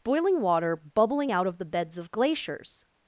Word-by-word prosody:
Boiling 325 +8 +2
water 170 -2 +2
bubbling 220 - +1
out 180 -6 +2
of 185 -2 -3
the 190 - -8
beds 170 +1 -4
of 170 0 -11
glaciers! 270 +8 -1
190 Hz, 175 wpm, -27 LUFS, 170-275 Hz, -, Boiling